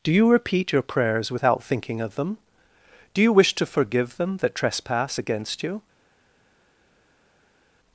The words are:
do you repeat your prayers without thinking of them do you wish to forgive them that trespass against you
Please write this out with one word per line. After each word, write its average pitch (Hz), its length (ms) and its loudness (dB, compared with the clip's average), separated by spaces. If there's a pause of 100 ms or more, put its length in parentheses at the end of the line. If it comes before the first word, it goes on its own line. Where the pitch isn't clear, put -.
do 151 80 0
you 214 180 6
repeat 208 420 0
your 139 100 2
prayers 113 500 0
without 120 320 2
thinking 113 380 -4
of 110 140 -6
them 180 220 -4 (760)
do 190 80 0
you 226 100 4
wish 190 240 4
to 165 100 -2
forgive 123 520 -2
them 185 240 -4
that - 140 -2
trespass 123 640 -4
against 110 440 -6
you 190 200 -8 (2000)